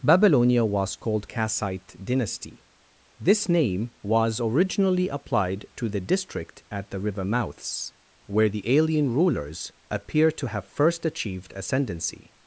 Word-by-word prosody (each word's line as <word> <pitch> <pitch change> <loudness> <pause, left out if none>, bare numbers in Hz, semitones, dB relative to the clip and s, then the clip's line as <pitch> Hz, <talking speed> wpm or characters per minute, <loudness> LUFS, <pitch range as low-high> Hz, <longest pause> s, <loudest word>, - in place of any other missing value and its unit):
Babylonia 135 - +6
was 100 -2 0
called 110 -2 -3
Kassite 100 -4 -3
Dynasty. 125 +2 -3 0.6
This 205 +2 +3
name 120 - +2
was 115 +2 +2
originally 180 - +2
applied 100 -8 -1
to 115 - -3
the 100 -1 -2
district 185 - -3
at 100 -1 -7
the 95 - -5
river 100 -1 -3
mouths, 120 +4 -2 0.3
where 110 +2 +3
the 105 -1 -4
alien 155 -3 +3
rulers 90 - 0 0.2
appear 155 +10 +2
to 150 -3 -5
have 105 -3 -5
first 165 +3 +1
achieved 95 - -4
ascendancy. 95 -4 -3
115 Hz, 130 wpm, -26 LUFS, 100-155 Hz, 0.6 s, Babylonia